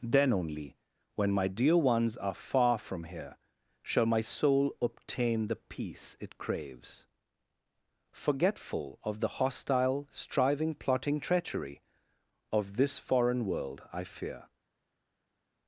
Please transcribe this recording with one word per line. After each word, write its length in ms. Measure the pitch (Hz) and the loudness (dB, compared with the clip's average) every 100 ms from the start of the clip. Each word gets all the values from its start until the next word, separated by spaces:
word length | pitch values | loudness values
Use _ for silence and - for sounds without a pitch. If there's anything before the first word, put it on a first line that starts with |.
Then 320 | 117 139 143 | 4 4 4
only, 440 | 98 82 76 73 - _ _ _ | 2 0 -6 -8 -14 _ _ _
when 180 | - 101 | 0 2
my 160 | 101 95 | 2 0
dear 300 | 95 135 175 | 2 4 4
ones 400 | 139 117 117 110 | 4 4 2 0
are 160 | 98 | -4
far 460 | - - 131 123 117 | -6 0 2 4 2
from 240 | - 90 | -2 -8
here, 340 | 82 87 69 - _ _ _ _ | -6 -8 -10 -14 _ _ _ _
shall 240 | - - 113 | -2 2 4
my 140 | 113 | 2
soul 540 | 113 - 147 139 139 - | 0 0 4 4 2 0
obtain 680 | 120 - - - 120 113 107 | -2 -2 -8 -2 0 0 0
the 80 | |
peace 640 | 110 _ - 101 80 - - | -4 _ -8 -6 -6 -10 -8
it 200 | 101 - | -12 -8
craves, 680 | - 92 71 62 - - _ _ _ _ _ _ _ _ _ _ _ | -4 -4 -4 -12 -16 -18 _ _ _ _ _ _ _ _ _ _ _
forgetful 880 | - - 139 180 - - 87 69 - | -4 -2 2 0 0 -6 -4 -4 -6
of 160 | 107 107 | -6 -2
the 200 | 110 - | -4 0
hostile, 680 | 131 - - 131 131 139 143 | -2 0 0 2 2 0 -6
striving, 640 | - - - 131 143 160 | -8 -2 2 2 2 -2
plotting 460 | 151 - 127 - 147 | -2 -2 0 0 -2
treachery 640 | - 180 - 95 71 71 _ _ _ _ _ _ _ | 0 -2 0 -6 -6 -10 _ _ _ _ _ _ _
of 260 | 110 98 101 | -2 0 0
this 200 | 139 - | 2 2
foreign 480 | - 127 120 123 | 0 2 4 2
world 380 | 104 80 69 69 - | 0 -2 -4 -8 -8
I 100 | 90 | -8
fear. 480 | 92 - 82 65 - _ _ _ _ _ _ _ _ _ _ _ | -8 -8 -8 -8 -16 _ _ _ _ _ _ _ _ _ _ _